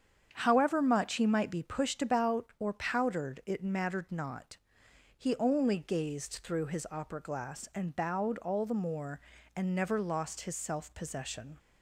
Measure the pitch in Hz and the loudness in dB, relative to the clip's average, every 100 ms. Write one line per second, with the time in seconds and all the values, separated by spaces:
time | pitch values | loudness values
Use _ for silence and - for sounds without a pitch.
0 | _ _ _ - 240 240 294 320 277 226 | _ _ _ 0 6 8 6 4 6 4
1 | - - 220 214 - 175 - - 269 - | 4 2 4 4 2 -2 -4 -2 0 0
2 | 247 240 233 233 - _ 208 202 - 240 | 2 2 2 0 -4 _ -4 -2 -2 2
3 | 254 180 139 131 - 190 190 190 185 185 | 2 0 -4 -8 -6 -4 0 0 0 -4
4 | 175 170 139 123 - - _ _ - - | -4 -6 -4 -8 -14 -20 _ _ -20 -20
5 | _ _ 262 247 233 294 254 196 - 170 | _ _ -2 2 2 4 2 0 0 -2
6 | 156 147 - - - 165 151 165 - 156 | 0 -4 -8 -12 -2 -2 0 -4 -6 -8
7 | 151 151 - 143 123 147 - 196 180 151 | -8 -10 -6 -6 -6 -10 -8 -4 -2 -2
8 | 165 185 214 233 175 202 214 226 175 156 | 0 0 0 -2 -2 -2 0 0 0 -2
9 | 143 143 - - - - 185 185 185 220 | -6 -8 -14 -20 -12 -2 0 0 2 0
10 | 180 160 160 - - 165 - 151 - - | 0 -2 -2 -8 -8 -6 -4 -6 -6 -10
11 | 160 139 131 - 127 151 _ _ | -8 -6 -8 -10 -12 -16 _ _